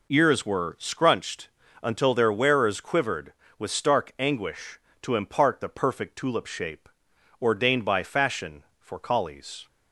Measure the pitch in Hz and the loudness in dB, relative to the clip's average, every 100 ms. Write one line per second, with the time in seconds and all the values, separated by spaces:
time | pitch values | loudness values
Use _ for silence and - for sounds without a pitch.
0 | _ 139 165 127 107 95 85 - - - | _ 4 4 4 0 -2 -2 -8 -12 2
1 | 165 113 - - - _ _ - 117 113 | 4 4 -2 -14 -18 _ _ -8 -6 0
2 | 135 120 113 104 139 143 113 98 - 170 | 2 4 2 4 2 4 2 -2 -2 -2
3 | 113 82 71 _ _ _ 101 - 147 139 | 0 -6 -8 _ _ _ -8 -2 2 2
4 | - - 135 135 90 - - - _ _ | 0 -4 -2 -2 -4 -8 -16 -18 _ _
5 | - 113 98 - 139 - 95 - 139 - | -2 -2 -2 2 0 0 -10 -4 -4 -4
6 | 101 - 131 113 - - 85 76 _ _ | -10 -8 -6 -6 -8 -8 -8 -10 _ _
7 | _ _ _ _ 117 104 123 127 104 95 | _ _ _ _ 0 2 2 0 0 -2
8 | 87 143 139 - 85 71 _ _ _ 90 | 0 0 0 -2 -12 -14 _ _ _ -14
9 | - 120 85 71 - - - _ _ | -4 -2 -2 -10 -18 -18 -20 _ _